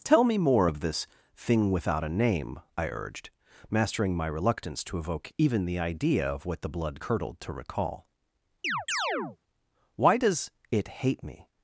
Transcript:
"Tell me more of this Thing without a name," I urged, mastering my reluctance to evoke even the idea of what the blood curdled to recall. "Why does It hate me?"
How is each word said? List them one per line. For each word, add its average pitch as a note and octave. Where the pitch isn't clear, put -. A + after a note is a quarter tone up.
"Tell A3+
me A3+
more C3
of D2+
this E2
Thing A2
without D#2+
a D2+
name," E2
I E2
urged, G#1
mastering G#2
my E2
reluctance D#2+
to -
evoke D#2+
even A#2+
the F2
idea E2+
of C#2+
what F2
the -
blood D#2
curdled F2+
to -
recall. -
"Why E3+
does G#3+
It G#2+
hate -
me?" -